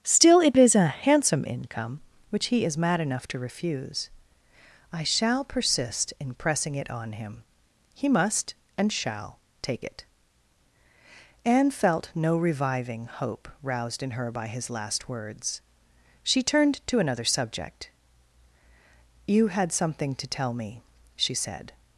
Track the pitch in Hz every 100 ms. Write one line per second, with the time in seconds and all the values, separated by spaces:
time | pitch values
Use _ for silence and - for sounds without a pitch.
0 | - - 330 349 311 254 247 214 165 -
1 | 277 294 - 147 - 123 123 - 113 143
2 | - _ _ 208 - 240 170 151 170 175
3 | 151 127 - 131 123 - 170 139 139 -
4 | - - _ _ _ _ - - _ 165
5 | 151 - 226 262 277 254 - - 120 -
6 | - - 139 123 165 151 160 139 - 120
7 | 113 107 107 113 _ _ _ _ _ -
8 | 285 214 196 - - - _ - 208 -
9 | - 104 104 - _ _ - 117 - -
10 | - _ _ _ _ _ _ _ _ _
11 | - - - _ 233 247 277 - 190 165
12 | - 165 160 165 170 139 139 127 123 113
13 | 117 - 123 95 - - 135 123 117 -
14 | 135 120 120 117 110 123 120 117 104 -
15 | - 120 107 107 - - _ _ _ _
16 | _ _ - 262 254 302 294 269 - 240
17 | 151 120 117 - 113 - 80 _ - _
18 | _ _ _ _ _ _ _ _ _ _
19 | _ _ - 208 220 185 175 - 165 147
20 | 143 131 131 - 131 120 107 113 _ _
21 | _ - - 131 - 87 - - _